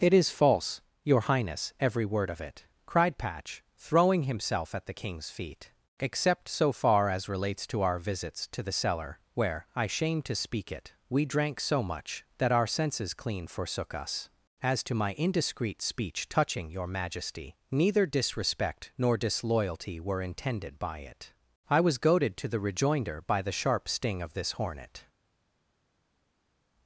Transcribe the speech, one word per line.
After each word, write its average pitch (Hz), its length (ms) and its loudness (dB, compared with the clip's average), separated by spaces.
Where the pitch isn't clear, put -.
"It 175 140 8
is 185 160 6
false, - 500 4
your 135 180 6
highness, 110 580 -2
every 117 260 2
word 101 260 0
of 82 100 -8
it," - 240 -12
cried 170 320 2
Patch, 87 420 -6
throwing 175 480 4
himself 117 500 -2
at - 140 -6
the - 80 -8
king's 87 360 -8
feet, - 420 -10
"except - 480 0
so 147 240 2
far 101 380 4
as 95 180 -4
relates 98 400 -4
to 107 140 -2
our 90 180 2
visits 90 520 -6
to - 100 -6
the 95 100 -4
cellar, 82 480 -2
where, 85 320 0
I 117 120 0
shame 160 340 -2
to 113 140 -6
speak - 360 -6
it, - 220 -12
we 143 160 4
drank 147 340 0
so 135 240 2
much 82 400 -6
that 123 140 2
our 120 140 6
senses 135 480 -2
clean 95 320 -6
forsook - 480 -6
us. - 360 -8
As 127 220 0
to 127 100 -4
my 104 240 0
indiscreet 156 640 -2
speech - 480 -4
touching 95 400 0
your 87 180 -6
majesty, 87 720 -6
neither 185 360 4
disrespect - 920 -2
nor 123 200 2
disloyalty 104 840 -2
were 92 220 -2
intended 90 580 -6
by 80 200 -6
it. - 340 -16
I 151 120 6
was 160 160 4
goaded 156 400 4
to - 100 -6
the 107 120 0
rejoinder 101 600 0
by 98 220 0
the 95 100 -2
sharp - 380 0
sting 95 320 -2
of 82 100 -8
this 90 200 -4
hornet." 80 520 -8